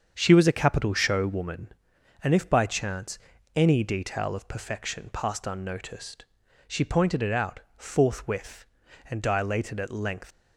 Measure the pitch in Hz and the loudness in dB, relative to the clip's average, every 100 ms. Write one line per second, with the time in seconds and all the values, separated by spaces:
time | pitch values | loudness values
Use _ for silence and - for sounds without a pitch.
0 | _ - - 170 165 - 143 139 110 98 | _ -4 8 8 8 4 2 2 0 0
1 | - 98 98 95 87 85 110 - _ _ | 0 0 0 -2 -6 -8 -14 -18 _ _
2 | _ _ 139 175 - 131 107 - 107 95 | _ _ 2 2 4 2 2 -2 -6 -6
3 | - - - _ _ - 165 135 104 98 | -10 -16 -18 _ _ 2 4 4 2 -4
4 | 92 - 104 98 - 117 - 107 - - | -4 -6 -6 -6 -8 -12 -8 -8 -8 -10
5 | 104 - 110 101 - 95 95 92 - - | -12 -6 -4 -4 -8 -8 -8 -8 -10 -14
6 | - - - _ _ _ _ - 143 170 | -16 -18 -20 _ _ _ _ -4 0 2
7 | 180 143 107 113 98 - _ _ - - | 2 0 -2 -2 -4 -8 _ _ -4 2
8 | 131 - - 101 - - - _ _ - | 2 2 -6 -6 -8 -20 -20 _ _ -20
9 | - 113 107 98 101 104 113 104 98 107 | -10 -6 0 0 0 -2 -4 -8 -8 -6
10 | 104 92 - _ _ | -6 -8 -14 _ _